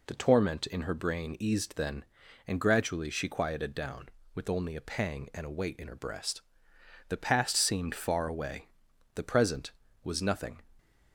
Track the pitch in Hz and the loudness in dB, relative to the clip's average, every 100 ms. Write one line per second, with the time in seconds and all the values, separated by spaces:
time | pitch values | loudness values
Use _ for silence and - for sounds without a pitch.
0 | - - - 123 101 80 - 92 80 80 | -8 0 8 8 8 0 -4 -2 -2 0
1 | 87 85 80 80 107 104 - - 73 71 | 0 -2 -4 -4 0 0 0 -4 -4 -4
2 | - _ - - - 90 107 110 - 87 | -12 _ -20 -16 -4 2 6 6 4 -4
3 | 78 - 90 - 80 78 76 71 71 60 | -4 -2 -2 0 -2 0 -4 -4 -6 -8
4 | - - - - 98 90 85 78 - - | -14 -20 -10 -8 -2 -2 -2 -6 -6 -4
5 | 98 71 71 - 76 76 92 - 64 64 | -2 -4 -8 -8 -8 -4 -4 -6 -12 -8
6 | 67 53 - - _ _ - - - - | -8 -6 -6 -8 _ _ -20 -20 -20 -20
7 | - 90 - 127 123 - - 95 87 - | -6 -6 2 2 4 2 2 0 -2 -4
8 | - 85 82 80 71 - - _ _ _ | 0 0 0 -2 -4 -6 -12 _ _ _
9 | _ - - 120 107 69 - - - - | _ -10 2 4 6 2 -6 -16 -20 -12
10 | 78 80 95 92 - - - - _ _ | -6 -2 0 0 -6 -12 -20 -20 _ _
11 | _ | _